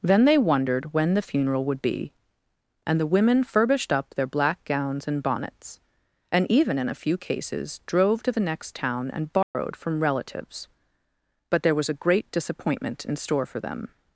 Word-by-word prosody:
Then 195 +5 +6
they 300 +2 +7
wondered 140 - +2
when 155 +3 +2
the 205 - +3
funeral 135 -6 -1
would 140 -1 -2
be, - - -3 0.7
and 160 +1 +2
the 160 - +1
women 220 +10 +4
furbished 240 - +2
up 135 0 -2
their 135 -1 0
black 145 +5 0
gowns 140 0 -3
and 145 -1 -2
bonnets, - - -5 0.5
and 180 +1 +3
even 240 - +4
in 125 - -1
a - - -5
few 160 +3 -1
cases 170 - -6
drove 200 +6 +3
to 250 - +1
the 230 - -3
next 160 -6 -3
town 125 0 -3
and 155 -1 -6
borrowed 190 0 -1
from 160 -1 -4
relatives; 145 -4 -3 0.8
but 170 - +3
there 165 -2 +3
was 150 -1 0
a 150 -2 -4
great 180 +5 +2
disappointment 170 -4 -4
in - - -3
store - - -1
for - - -8
them. - - -8
160 Hz, 180 wpm, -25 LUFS, 140-195 Hz, 0.8 s, they